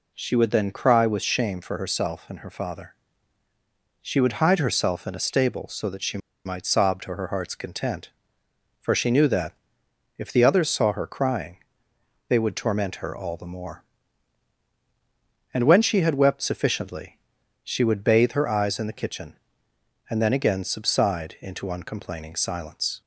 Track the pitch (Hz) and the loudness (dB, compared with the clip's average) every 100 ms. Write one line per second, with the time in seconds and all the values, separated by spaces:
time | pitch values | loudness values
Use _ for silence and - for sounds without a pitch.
0 | _ - - 120 113 110 101 - 131 117 | _ -14 -2 2 4 2 0 0 4 6
1 | 113 104 - - 113 92 - 90 95 - | 4 0 -2 -2 -2 -4 -8 -6 -6 -4
2 | 90 82 - 95 92 - 92 85 87 _ | -4 -4 -12 -14 -12 -8 -8 -8 -14 _
3 | _ _ _ _ _ _ _ _ _ _ | _ _ _ _ _ _ _ _ _ _
4 | - 139 127 107 160 185 131 - 101 90 | -2 2 2 4 2 4 0 0 -2 -2
5 | - 90 - 135 131 107 - - 104 95 | -6 -6 -2 0 0 -2 -10 -6 -6 -6
6 | - 101 _ _ 95 92 - - 98 92 | -6 -8 _ _ -8 -8 0 2 2 0
7 | - 90 92 98 90 - 90 90 131 87 | -6 -6 -4 -4 -6 -8 -10 -4 -4 -4
8 | - _ _ _ _ _ _ _ - 107 | -10 _ _ _ _ _ _ _ -2 0
9 | 123 123 147 101 80 _ _ _ _ _ | 2 4 4 2 -2 _ _ _ _ _
10 | _ - 107 123 123 185 156 - 110 98 | _ -12 0 6 6 4 0 2 0 0
11 | 85 - 135 117 82 87 _ _ _ _ | -6 -2 -2 -2 -6 -14 _ _ _ _
12 | _ _ _ 120 110 - 117 104 98 - | _ _ _ 0 0 -2 -2 0 -2 -4
13 | 85 - 90 85 87 90 90 78 _ _ | -10 -8 -8 -8 -10 -10 -10 -12 _ _
14 | _ _ _ _ _ _ _ _ _ _ | _ _ _ _ _ _ _ _ _ _
15 | _ _ _ _ _ 127 123 190 220 202 | _ _ _ _ _ 2 6 6 6 2
16 | 165 139 139 - - - 101 - 92 82 | 2 4 2 2 -6 0 0 0 -6 -8
17 | 80 _ _ _ _ _ - - 117 104 | -12 _ _ _ _ _ -10 0 0 2
18 | 104 113 120 143 147 107 104 - 107 - | 4 6 6 2 0 0 0 -2 -6 -6
19 | 113 - 80 - _ _ _ _ _ _ | -8 -8 -14 -16 _ _ _ _ _ _
20 | _ 110 110 135 131 95 95 - - - | _ 0 2 2 2 0 -4 -6 -2 2
21 | 107 85 80 - 95 90 98 90 - 110 | 2 0 -6 -10 -10 -8 -6 -6 -6 -10
22 | - 85 78 82 - 87 78 78 - - | -8 -10 -8 -6 -4 -4 -8 -6 -8 -6